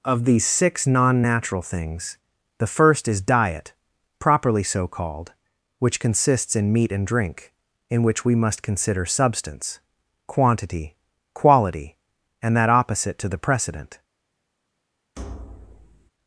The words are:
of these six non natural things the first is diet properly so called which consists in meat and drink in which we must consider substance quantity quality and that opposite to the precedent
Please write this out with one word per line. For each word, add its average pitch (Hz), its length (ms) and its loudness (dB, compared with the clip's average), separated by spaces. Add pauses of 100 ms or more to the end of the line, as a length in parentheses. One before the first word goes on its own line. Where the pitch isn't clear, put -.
of 120 220 -2
these 120 180 4
six - 440 0
non 127 340 4
natural 117 420 0
things 82 540 -8 (420)
the 110 80 -2
first 156 400 2
is 104 140 -2
diet 98 540 -2 (440)
properly 127 460 2
so 90 240 -2
called 82 460 -10 (440)
which 120 220 0
consists 123 560 0
in 104 160 2
meat 117 180 2
and 98 160 -4
drink 104 460 -4 (380)
in 120 120 0
which 113 220 0
we 123 100 2
must 113 280 0
consider 95 420 -2
substance - 760 -4 (460)
quantity 101 680 -2 (380)
quality 92 640 2 (440)
and 113 140 0
that 113 140 4
opposite 117 480 0
to 107 100 -6
the 90 100 -4
precedent 82 600 -4 (2250)